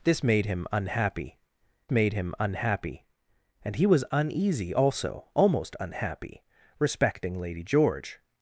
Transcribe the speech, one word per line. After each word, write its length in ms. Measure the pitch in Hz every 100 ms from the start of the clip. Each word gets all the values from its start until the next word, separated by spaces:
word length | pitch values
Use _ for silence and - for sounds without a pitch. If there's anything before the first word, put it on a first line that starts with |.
This 200 | - 165
made 220 | 123 107
him 220 | 101 90 -
unhappy 680 | 104 95 - 104 - 69 _ _ _ _ _ _
made 220 | 120 107
him 220 | 107 90 -
unhappy. 640 | 104 92 117 101 82 - _ _ _ _ _ _
And 120 | - 104
he 100 | 202
was 200 | 160 123
uneasy 640 | 143 151 - 202 143 87
also, 520 | - 135 - 76 - -
almost 420 | - 202 127 78 -
unhappy, 640 | 90 - 92 - - - _ _ _ _
respecting 600 | 147 - 120 - 90 90
Lady 240 | 87 85
George. 560 | 85 147 139 69 - - _ _